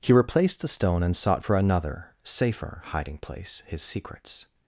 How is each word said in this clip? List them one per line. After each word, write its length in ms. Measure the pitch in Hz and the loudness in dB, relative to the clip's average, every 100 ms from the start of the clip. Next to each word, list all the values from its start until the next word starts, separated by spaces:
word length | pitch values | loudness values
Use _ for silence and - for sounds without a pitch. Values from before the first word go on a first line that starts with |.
He 120 | - | 6
replaced 480 | 123 120 160 185 - | 6 6 2 2 0
the 60 | 151 | -4
stone 360 | - 95 87 | 0 2 2
and 120 | 87 | 2
sought 300 | 87 104 92 | 2 2 0
for 140 | - 98 | 2 2
another, 500 | 98 90 78 82 - _ | 4 2 -2 -8 -14 _
safer, 580 | - - 123 110 - - | -4 0 0 -2 -10 -12
hiding 320 | - 78 - 76 | -6 -6 -6 -12
place 460 | - - 95 - - | -12 -12 -8 -10 -8
his 160 | 80 | -6
secrets. 640 | - - - - - - - _ | -4 -4 -8 -14 -10 -10 -12 _